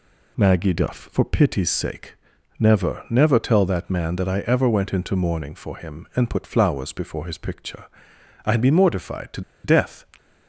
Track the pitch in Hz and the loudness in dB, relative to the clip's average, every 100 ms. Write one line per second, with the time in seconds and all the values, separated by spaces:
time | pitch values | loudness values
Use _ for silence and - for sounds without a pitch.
0 | _ _ _ - 101 90 95 82 78 - | _ _ _ 0 4 4 2 0 -2 -4
1 | - - 123 - 147 - 87 - - - | -6 -2 0 2 2 2 -2 -2 -6 -8
2 | - - _ _ _ _ 110 107 85 - | -18 -20 _ _ _ _ 4 4 2 -4
3 | - 117 151 123 - 110 95 87 - 90 | -2 2 4 2 4 2 2 -2 -2 -2
4 | 82 90 92 98 - 123 127 104 98 95 | -2 -2 -2 -2 -2 0 2 0 0 -2
5 | - 95 87 82 71 - 80 - 82 76 | -2 -2 0 -2 -6 -10 -12 -10 -12 -14
6 | - - 120 - - 120 95 71 67 - | -6 -2 -2 -2 -2 0 0 0 -8 -8
7 | 85 78 80 80 - - - - - _ | -8 -8 -8 -8 -10 -10 -12 -16 -20 _
8 | - _ _ _ - 110 123 160 190 95 | -20 _ _ _ -2 2 2 4 2 0
9 | - - - - - _ - 156 - - | -8 -12 -10 -12 -14 _ 2 2 2 -14
10 | - _ _ _ | -20 _ _ _